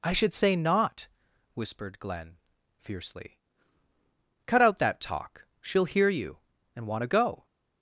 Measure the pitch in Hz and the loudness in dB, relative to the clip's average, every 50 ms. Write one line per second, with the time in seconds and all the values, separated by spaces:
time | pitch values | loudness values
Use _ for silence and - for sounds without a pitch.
0 | - 170 180 - 220 196 - - 208 196 190 175 160 160 175 214 220 151 _ - | -2 -2 0 2 0 2 4 4 4 4 2 2 2 2 2 2 2 0 _ -12
1 | - _ _ _ _ _ _ _ _ _ _ 113 113 - - - 104 98 92 _ | -20 _ _ _ _ _ _ _ _ _ _ -6 -6 -6 -6 -8 -12 -12 -12 _
2 | - 98 90 85 82 82 87 _ _ _ _ _ _ _ _ _ _ - 101 90 | -8 -8 -8 -8 -10 -14 -18 _ _ _ _ _ _ _ _ _ _ -10 -10 -10
3 | - - - - - - _ _ _ _ _ _ _ _ _ _ _ _ _ _ | -10 -12 -14 -14 -18 -18 _ _ _ _ _ _ _ _ _ _ _ _ _ _
4 | _ _ _ _ _ _ _ _ _ - 233 247 247 226 196 - 139 110 - _ | _ _ _ _ _ _ _ _ _ 0 4 6 6 6 4 2 0 0 0 _
5 | - - - 78 - - _ - - _ _ _ - - - 190 185 - - 196 | -8 -6 -6 -8 -8 -10 _ -20 -20 _ _ _ -16 0 0 0 0 2 2 2
6 | 196 202 196 143 95 69 - _ _ _ _ _ _ _ _ 123 113 104 110 110 | 2 2 2 -2 -6 -6 -10 _ _ _ _ _ _ _ _ -12 -8 -6 -4 -4
7 | 120 123 - 208 240 220 - - _ _ _ _ _ _ _ _ | -2 2 2 2 2 2 -2 -8 _ _ _ _ _ _ _ _